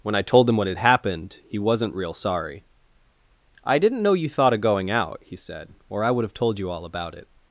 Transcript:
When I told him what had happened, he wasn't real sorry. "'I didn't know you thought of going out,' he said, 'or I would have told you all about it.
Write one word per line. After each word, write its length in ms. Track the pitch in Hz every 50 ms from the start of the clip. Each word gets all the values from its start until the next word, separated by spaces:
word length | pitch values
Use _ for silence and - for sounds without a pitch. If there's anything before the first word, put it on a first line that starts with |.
| _
When 120 | 107 104
I 60 | 101
told 280 | 98 - - 123 123 120
him 80 | 113
what 100 | 107 101
had 100 | 95 90
happened, 600 | 90 104 120 127 123 - 104 90 82 82 95 - - _
he 120 | - - 104
wasn't 360 | 101 110 117 110 117 104 -
real 180 | 92 92 85 80
sorry. 500 | - - 101 90 87 80 78 69 69 _ _ _ _ _ _ _ _ _ _ _ _ _ _ _ _ _ _ _ - _
"'I 160 | - 131 151
didn't 220 | 180 226 269 247
know 120 | 208 202 196
you 140 | 180 160
thought 260 | 143 - - 135 127 120
of 80 | 110
going 280 | 104 113 104 95 92 92
out,' 320 | 107 117 92 78 - - -
he 100 | - -
said, 340 | 95 - - 82 78 78 - - _ _ _
'or 140 | 98 101 110
I 80 | 120
would 120 | 127 123 113
have 100 | 101 _
told 240 | - 123 117 110
you 140 | 98 95 90
all 140 | 87 82 85
about 280 | 85 85 87 85 82 -
it. 140 | - - _ _ _ _ _